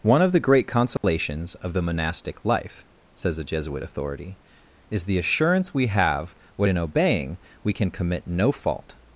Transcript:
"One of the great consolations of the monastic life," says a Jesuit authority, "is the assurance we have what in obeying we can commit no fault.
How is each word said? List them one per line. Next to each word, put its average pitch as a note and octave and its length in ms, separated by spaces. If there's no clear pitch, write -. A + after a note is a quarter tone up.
"One B2+ 200
of F#3 80
the F3+ 80
great C3+ 260
consolations E2+ 880
of F2+ 180
the F2+ 80
monastic E2 640
life," - 440
says E2 240
a D#2+ 60
Jesuit D2 400
authority, C#2+ 560
"is G2 140
the G2 140
assurance F3 560
we C3 140
have F2 460
what G2+ 140
in F#2 100
obeying E2+ 640
we G#2+ 100
can F#2 160
commit F2 380
no F#2 260
fault. - 440